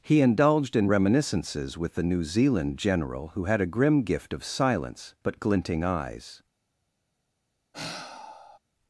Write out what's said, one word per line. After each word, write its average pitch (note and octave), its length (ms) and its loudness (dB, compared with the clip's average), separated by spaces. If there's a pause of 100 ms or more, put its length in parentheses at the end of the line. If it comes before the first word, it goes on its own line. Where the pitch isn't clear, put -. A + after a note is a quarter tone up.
He D3+ 180 4
indulged C#3+ 540 4
in G2+ 140 4
reminiscences G2 880 0
with E2 180 -6
the E2+ 100 -2
New F2 180 0
Zealand E2 560 0
general D#2 560 -2
who F#2+ 100 -4
had G#2 160 0
a F2+ 60 2
grim C3+ 360 2
gift E2+ 300 -4
of D2+ 120 -10
silence, F#2+ 720 -4 (100)
but - 160 -4
glinting F2+ 420 0
eyes. C#2 580 -6 (2500)